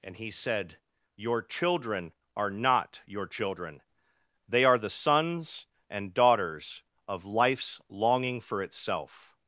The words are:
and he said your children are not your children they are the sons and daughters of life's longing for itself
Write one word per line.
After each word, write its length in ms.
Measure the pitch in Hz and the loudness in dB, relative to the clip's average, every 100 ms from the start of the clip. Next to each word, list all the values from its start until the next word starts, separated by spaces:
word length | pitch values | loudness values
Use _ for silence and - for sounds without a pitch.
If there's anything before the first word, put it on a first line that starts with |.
and 120 | 98 | -16
he 160 | 95 110 | -12 -12
said 460 | - 127 107 90 80 _ _ _ - | -8 -2 -2 -4 -12 _ _ _ -8
your 240 | 110 117 | -2 -2
children 720 | - - 175 175 120 98 85 _ _ - | -2 -2 0 0 -2 -6 -6 _ _ -4
are 140 | 104 | -4
not 500 | 98 131 123 - - | 0 2 2 0 -16
your 220 | - 101 95 | -12 -10 -8
children 540 | - 101 87 85 73 _ _ _ _ _ _ _ | -4 -4 -4 -10 -12 _ _ _ _ _ _ _
they 180 | 120 | 4
are 140 | 131 123 | 6 4
the 100 | 107 | 2
sons 800 | - 151 147 165 170 160 - - _ _ | -2 4 4 4 -4 -8 -14 -18 _ _
and 220 | 101 98 | -8 -4
daughters 680 | 90 123 113 87 78 - - _ _ - | 6 6 6 0 -6 -12 -16 _ _ -8
of 180 | 95 | -8
life's 560 | 98 107 123 131 - - _ | -2 2 4 2 -6 -12 _
longing 520 | 98 113 127 127 123 | 0 2 2 0 -6
for 220 | - 101 | -6 -6
itself 720 | 95 - - 90 67 - - _ | -6 -6 -4 -4 -6 -18 -20 _